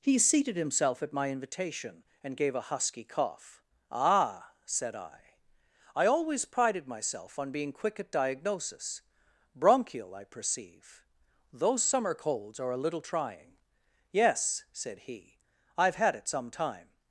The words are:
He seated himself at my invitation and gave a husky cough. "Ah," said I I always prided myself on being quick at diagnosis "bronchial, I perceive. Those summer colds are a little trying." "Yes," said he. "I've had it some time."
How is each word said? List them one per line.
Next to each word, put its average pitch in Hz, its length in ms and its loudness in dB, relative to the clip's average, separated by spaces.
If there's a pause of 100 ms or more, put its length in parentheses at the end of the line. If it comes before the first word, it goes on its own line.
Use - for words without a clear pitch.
He 269 160 4
seated 254 400 4
himself 147 460 0
at 143 100 -8
my 139 160 0
invitation 135 720 -8 (200)
and 135 120 -8
gave 139 200 0
a 123 140 -6
husky - 340 -4
cough. - 580 -4 (300)
"Ah," 135 580 2 (160)
said 113 300 -4
I 90 400 -14 (600)
I 165 120 4
always 302 360 0
prided 202 440 0
myself 110 500 -8
on 139 140 -4
being 147 200 -4
quick 214 280 -4
at 196 100 -10
diagnosis 143 920 -4 (500)
"bronchial, 135 640 2
I 98 80 -12
perceive. - 840 -8 (480)
Those 196 300 2
summer 220 320 2
colds 110 440 -4
are 127 120 -2
a 127 100 -2
little 160 200 -2
trying." 123 560 -6 (540)
"Yes," - 520 2 (100)
said - 280 -10
he. - 360 -14 (400)
"I've 185 200 4
had 185 180 2
it 107 120 -10
some 123 220 -4
time." 113 400 -6 (220)